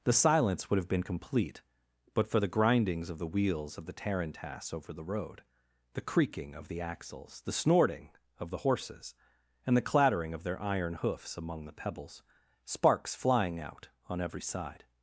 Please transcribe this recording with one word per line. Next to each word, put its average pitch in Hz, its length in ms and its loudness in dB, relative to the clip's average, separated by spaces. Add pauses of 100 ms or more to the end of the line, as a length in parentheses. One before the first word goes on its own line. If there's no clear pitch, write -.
The 123 100 4
silence 147 560 4
would 101 80 4
have 90 100 0
been 90 160 2
complete 90 640 -2 (520)
but 107 120 2
for 110 140 2
the 101 100 2
grindings 101 640 2
of 80 80 -8
the 82 80 -4
wheels 82 500 0
of 82 80 -10
the 87 80 -10
tarantass 82 800 -6
over 82 220 -8
the 80 100 -10
road, 87 380 -6 (500)
the - 80 -4
creaking 73 540 0
of 76 140 -12
the 82 120 -4
axles, - 640 -8
the - 80 -4
snorting 127 580 2 (280)
of 85 120 -6
the 87 80 -4
horses, - 560 -2 (520)
and 123 100 4
the 123 60 4
clattering 107 500 4
of 80 100 -8
their 90 200 -4
iron 95 320 0
hoofs - 440 -4
among 82 300 -8
the 76 60 -12
pebbles, 73 500 -10 (420)
sparks - 520 2
flying 101 420 2
out - 300 -12 (200)
on 90 120 -2
every 87 220 -4
side. - 420 -8 (180)